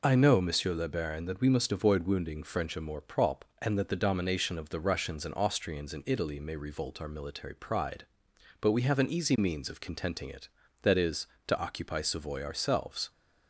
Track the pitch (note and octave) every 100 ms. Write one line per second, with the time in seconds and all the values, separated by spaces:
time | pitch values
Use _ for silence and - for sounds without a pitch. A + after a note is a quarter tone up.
0 | C#3+ C3 C#3+ A2 F2 - F#2 E2 E2 E2
1 | D#2+ D#2 E2+ F2+ C3 B2+ - G2 G#2+ F#2+
2 | E2+ F#2+ D#2+ D#2 - F2+ E2 - D#2+ D2+
3 | - - F#2+ C#2 - _ A2+ G2+ G2 E2+
4 | G#2 F#2 F2+ F#2 - E2 D2+ E2 F2+ F2+
5 | - D#2 D#2 - G2+ - - D2+ D2 D2+
6 | F#2+ C3 D#2+ C#2+ D2 D#2 D2 D2 D#2+ -
7 | D#2 D2+ C#2+ - - - - G#2+ C#2+ C2
8 | - _ _ _ - _ G#2+ A2+ B2+ C#3
9 | C3 E3+ D#3 B2 G2 D2+ C#2 - - E2
10 | F2+ E2 C2+ - - _ _ _ G#2 F#2
11 | E2+ D2+ - _ - D#2+ E2 - - D#2
12 | D#2 E2+ D2+ C#2 C#2+ - - C3+ - -
13 | - _ _ _